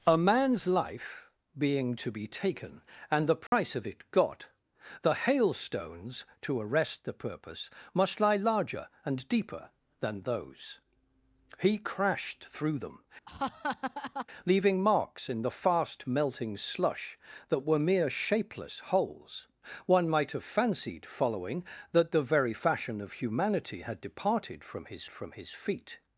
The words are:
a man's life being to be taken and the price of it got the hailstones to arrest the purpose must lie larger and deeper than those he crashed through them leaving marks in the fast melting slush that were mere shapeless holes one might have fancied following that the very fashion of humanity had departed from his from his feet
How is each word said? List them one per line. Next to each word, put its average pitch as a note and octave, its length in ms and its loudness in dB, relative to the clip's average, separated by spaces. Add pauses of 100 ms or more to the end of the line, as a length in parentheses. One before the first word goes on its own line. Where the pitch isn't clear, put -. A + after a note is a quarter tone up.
a D#3+ 100 8
man's A3+ 480 4
life - 640 -2 (260)
being C#3 420 2
to - 120 -4
be G#2 160 -6
taken - 560 -6 (300)
and D3+ 180 2
the D#3 60 6
price - 400 0
of A2+ 100 -4
it - 240 -10
got B2 400 2 (540)
the D#3 100 6
hailstones A#2+ 1120 0 (160)
to C3+ 180 -2
arrest A#2 440 0
the A2 100 -6
purpose - 560 -10 (240)
must F#3 260 2
lie G#3 180 4
larger G#3 500 0 (180)
and C3+ 220 -2
deeper - 420 -2 (300)
than G#2+ 220 -4
those F#2 580 -6 (800)
he G#3 180 4
crashed - 680 -2
through D3+ 340 -2
them E2+ 240 -10 (1400)
leaving F#3+ 400 4
marks F#3+ 440 2
in A2+ 140 -2
the B2 80 2
fast - 560 0
melting B2 500 -2
slush - 640 -4 (300)
that C#3 160 0
were D#3 160 4
mere E3+ 280 4
shapeless - 720 -2
holes - 680 -2 (380)
one F3+ 220 6
might D3+ 220 2
have B2+ 140 -4
fancied F3 600 0
following A2+ 600 -2 (260)
that E3 220 4
the D#3 100 4
very C3 300 4
fashion A#2+ 480 0
of G2 140 -10
humanity C3 680 -2
had G#2+ 200 -8
departed G2+ 640 -4
from F2 220 -10
his - 240 -12
from F2 220 -12
his - 220 -14
feet - 480 -6 (180)